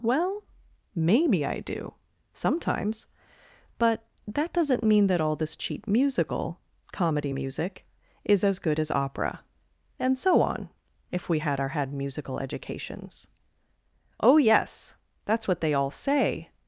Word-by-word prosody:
"Well, 345 - 0 0.5
maybe 185 - +3
I - - -2
do, - - -7 0.4
sometimes; 220 -9 -1 0.7
but 225 -1 +2 0.2
that 295 +11 -2
doesn't 290 -9 +1
mean 210 -2 +6
that 180 -3 +2
all 155 0 +1
this 155 0 -3
cheap - - -6
musical 260 +6 +1 0.3
comedy 150 -6 0
music 135 +7 -4 0.4
is 205 -1 +3
as 195 -1 +2
good 155 -2 0
as 155 0 0
opera, 140 -1 -2 0.6
and 260 0 +2
so 370 +7 +4
on, - - -1 0.4
if 180 0 -5
we 160 -3 +2
had 145 -3 -1
our 135 +3 -2
had 140 -2 -2
musical 140 -1 -5
educations" 135 - -8 0.9
"Oh 260 +7 +8
yes; 225 -7 +3 0.3
that's 220 0 0
what 180 - +2
they 155 -2 +1
all 140 0 +1
say! 280 - +1
190 Hz, 135 wpm, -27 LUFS, 150-240 Hz, 0.9 s, Oh